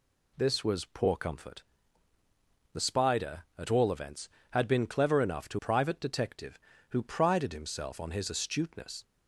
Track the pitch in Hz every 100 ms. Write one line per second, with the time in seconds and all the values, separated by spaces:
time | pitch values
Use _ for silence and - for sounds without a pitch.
0 | _ _ _ - 131 - 110 95 - -
1 | 95 92 85 80 - - _ _ _ _
2 | _ _ _ _ _ _ _ 82 - 131
3 | 131 120 76 82 - - 87 117 113 82
4 | 71 73 - _ _ 123 117 127 117 -
5 | 147 147 113 76 - 104 - 113 143 165
6 | 139 - 113 - 71 - _ - _ 123
7 | - - 165 185 127 78 76 - 69 -
8 | 82 98 95 - - 143 160 - - -
9 | _ _